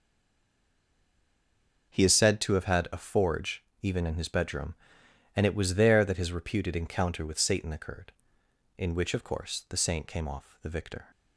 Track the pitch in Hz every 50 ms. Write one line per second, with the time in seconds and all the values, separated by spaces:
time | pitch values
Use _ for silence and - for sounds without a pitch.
0 | _ _ _ _ _ _ _ _ _ _ _ _ _ _ _ _ _ _ _ _
1 | _ _ _ _ _ _ _ _ _ _ _ _ _ _ _ _ _ _ - -
2 | 95 90 - - 113 107 104 104 - - 104 92 - 101 92 87 82 - - -
3 | - - - 107 95 87 76 - - - - - _ _ _ _ - 98 90 90
4 | 85 82 80 85 80 - - 90 85 - - 71 71 76 - _ _ _ - -
5 | _ _ _ _ _ _ _ - 101 101 110 104 98 92 87 98 110 113 110 107
6 | 104 95 92 92 90 85 87 85 - - - 104 92 92 82 85 82 - - -
7 | 92 87 87 - 80 78 78 - - - 101 - - 80 78 - - - - -
8 | - - _ _ _ _ _ _ _ _ _ _ _ _ _ - 95 87 85 87
9 | 87 - - - - - - - - - - - - _ - 92 - - 85 80
10 | 71 - - 85 80 73 71 69 - - - _ - 78 78 82 - - - -
11 | - - _ _ _ _ _